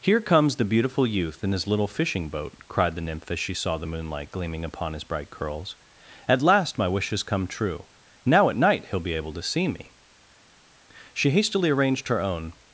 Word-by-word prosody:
"Here 205 Hz, +4 st, +5 dB
comes 160 Hz, -, +4 dB
the 120 Hz, -, +1 dB
beautiful 125 Hz, +6 st, +2 dB
youth 85 Hz, -8 st, -3 dB
in 100 Hz, -, 0 dB
his 95 Hz, 0 st, -2 dB
little 105 Hz, 0 st, +1 dB
fishing 100 Hz, -, -2 dB
boat!" 75 Hz, 0 st, -8 dB
cried 85 Hz, -2 st, +1 dB
the 85 Hz, -, -6 dB
nymph 80 Hz, -1 st, -8 dB
as -, -, -2 dB
she -, -, -2 dB
saw 80 Hz, -, -2 dB
the 80 Hz, +1 st, -8 dB
moonlight 80 Hz, -3 st, -7 dB
gleaming 85 Hz, -3 st, -6 dB
upon 80 Hz, 0 st, -6 dB
his 75 Hz, -, -8 dB
bright -, -, -6 dB
curls. 75 Hz, +5 st, -7 dB, 0.5 s
"At 130 Hz, +1 st, +5 dB
last 185 Hz, 0 st, +5 dB
my -, -, +2 dB
wish 95 Hz, +2 st, 0 dB
has 105 Hz, -, 0 dB
come 95 Hz, -2 st, -2 dB
true. -, -, -5 dB, 0.4 s
Now -, -, +7 dB
at -, -, -5 dB
night -, -, +4 dB
he'll 95 Hz, -, -2 dB
be 85 Hz, 0 st, -4 dB
able 80 Hz, -1 st, -5 dB
to -, -, -9 dB
see -, -, 0 dB
me." -, -, -8 dB, 1.2 s
She 145 Hz, -, +3 dB
hastily 195 Hz, -2 st, +3 dB
arranged 135 Hz, -1 st, +2 dB
her 120 Hz, -3 st, +1 dB
own 85 Hz, -4 st, -4 dB
95 Hz, 205 wpm, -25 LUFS, 80-135 Hz, 1.2 s, Now